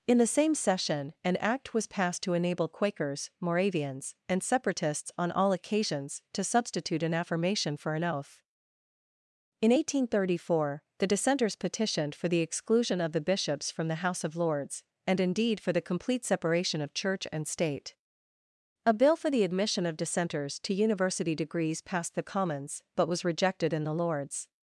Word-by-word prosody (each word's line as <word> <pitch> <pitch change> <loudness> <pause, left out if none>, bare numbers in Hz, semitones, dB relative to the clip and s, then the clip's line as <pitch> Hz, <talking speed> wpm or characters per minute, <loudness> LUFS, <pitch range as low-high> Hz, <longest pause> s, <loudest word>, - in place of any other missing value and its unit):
In 245 0 +7
the 235 -1 +7
same 295 +7 +4
session 170 - 0
an 180 0 +2
Act 235 +7 -1
was 220 -2 +2
passed 180 -3 -1
to 185 -3 0
enable 175 -1 +1
Quakers, 155 -8 -3
Moravians, 170 -6 -1
and 185 -1 0
Separatists 185 - 0
on 175 0 0
all 190 +2 +3
occasions 175 -6 -2
to 200 - -2
substitute 180 -6 0
an 165 0 +1
affirmation 170 -1 0
for 155 +1 -4
an 155 +2 -1
oath. 145 -5 -4 1.2
In 225 +2 +6
eighteen 275 -1 +3
thirty 190 -6 0
four 150 -2 0 0.2
the 195 - +2
Dissenters 225 +1 +3
petitioned 180 -6 -1
for 175 - -2
the 170 -1 +3
exclusion 220 +4 +1
of 165 -1 -1
the 165 - +1
Bishops 155 -3 0
from 165 -2 -4
the 160 +2 -3
House 180 0 -1
of 170 -1 -5
Lords, 155 -5 -2 0.2
and 190 0 +3
indeed 205 +4 +2
for 180 - -1
the 175 - +2
complete 185 +9 -2
separation 170 -3 +1
of 145 - -8
Church 190 -1 -1
and 155 -1 -4
State. 155 -7 -3 0.9
A 230 - +7
Bill 280 +9 +6
for 320 -1 -1
the 245 -7 +4
admission 190 +1 +1
of 165 -2 -3
Dissenters 165 -5 -2
to 200 - -2
University 190 -5 +1
Degrees 160 0 -2
passed 175 -3 -4
the 170 - -2
Commons 155 -6 -3
but 175 -3 +2
was 175 0 -2
rejected 175 -1 +1
in 155 -2 -1
the 155 0 -2
Lords. 160 -4 -2
175 Hz, 175 wpm, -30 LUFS, 160-200 Hz, 1.2 s, In